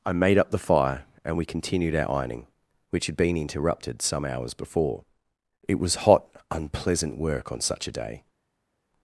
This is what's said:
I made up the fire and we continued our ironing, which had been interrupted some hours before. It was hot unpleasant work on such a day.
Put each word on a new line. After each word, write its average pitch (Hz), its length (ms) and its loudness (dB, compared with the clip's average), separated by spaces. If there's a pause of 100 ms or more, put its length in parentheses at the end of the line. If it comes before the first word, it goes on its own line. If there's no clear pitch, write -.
I 98 100 -2
made 92 260 6
up 85 100 2
the - 80 -2
fire 69 480 2 (180)
and 82 140 -2
we 85 80 0
continued 85 500 -2
our 73 160 0
ironing, 62 360 -4 (440)
which 87 160 -2
had 73 100 -6
been 85 200 2
interrupted 73 640 -4
some 73 240 -2
hours 62 300 -6
before. 67 500 -2 (640)
It 101 100 2
was 87 180 0
hot - 300 6 (240)
unpleasant 80 680 -4
work 73 340 -2
on 58 80 -8
such - 260 -4
a - 60 -10
day. 57 320 -10 (800)